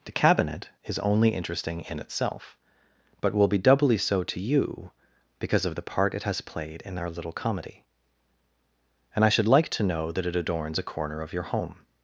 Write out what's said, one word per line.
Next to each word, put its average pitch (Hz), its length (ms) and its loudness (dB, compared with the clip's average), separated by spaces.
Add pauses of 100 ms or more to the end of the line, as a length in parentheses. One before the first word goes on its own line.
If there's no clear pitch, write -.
The - 60 -8
cabinet 101 580 2 (160)
is 95 140 -4
only 104 300 4
interesting 87 520 -4
in 80 180 -8
itself, - 560 -6 (640)
but 101 140 0
will 104 140 6
be 98 100 2
doubly 127 400 6
so 95 260 0
to - 160 -6
you 117 520 -2 (480)
because 95 260 0
of 82 100 -2
the 85 60 -4
part 98 320 0
it 101 100 -6
has - 180 -2
played 78 420 -8
in 95 140 -6
our 87 120 -4
little 85 220 -8
comedy. - 520 -4 (1300)
And 107 100 6
I - 40 6
should 107 180 2
like 139 220 6
to - 140 -2
know 82 280 0
that 87 140 -2
it 87 100 -2
adorns 82 440 -2
a 92 40 -2
corner 78 400 -6
of 80 120 -8
your 87 100 -2
home. 85 320 -4 (280)